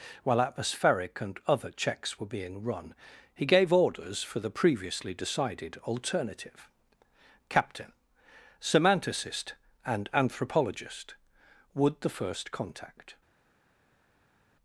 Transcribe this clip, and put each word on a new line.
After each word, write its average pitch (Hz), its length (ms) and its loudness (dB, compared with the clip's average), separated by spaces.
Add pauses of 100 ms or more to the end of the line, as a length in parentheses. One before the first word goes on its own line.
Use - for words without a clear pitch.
(240)
While 120 180 4
atmospheric 120 800 0
and 98 260 -8
other 123 240 2
checks - 480 -4
were 110 60 -6
being 98 380 -8
run, 92 320 -6 (380)
he - 120 -4
gave 175 280 6
orders 107 500 2
for - 160 -6
the 104 100 -2
previously 101 640 0
decided 98 640 -4
alternative. - 920 -4 (800)
Captain, - 440 0 (680)
semanticist - 920 2 (320)
and 104 280 -2
anthropologist - 1000 0 (580)
would 143 280 2
the 165 80 0
First - 420 -6
Contact. - 640 -10 (1500)